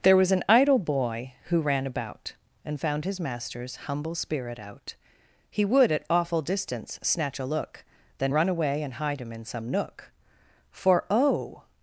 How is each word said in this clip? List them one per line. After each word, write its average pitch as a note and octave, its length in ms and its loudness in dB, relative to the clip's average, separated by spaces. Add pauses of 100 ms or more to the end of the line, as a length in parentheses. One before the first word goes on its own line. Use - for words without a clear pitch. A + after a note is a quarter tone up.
There F#3+ 140 8
was F#3 140 4
an F#3 180 2
idle C4 300 6
boy B2+ 540 -2 (160)
who E3+ 120 4
ran C#3 240 0
about, B2 480 -6 (320)
And D3+ 160 -6
found D3 240 -2
his F#3 140 -4
master's B2 680 -8
humble D3 260 -4
spirit B2 460 -6
out; G#2 360 -14 (520)
He - 160 0
would G#3+ 280 4
at D#3 180 0
awful E3+ 320 2
distance C#3 640 -6
snatch - 340 -2
a C3+ 80 -4
look, D3 380 -4 (340)
Then C3+ 160 0
run D#3 180 2
away D#3 360 0
and B2+ 100 -8
hide D3 260 -4
him A#2 120 -8
in A2+ 120 -10
some A#2 280 -6
nook; - 400 -4 (580)
"For - 400 2
oh!" G3+ 540 0 (180)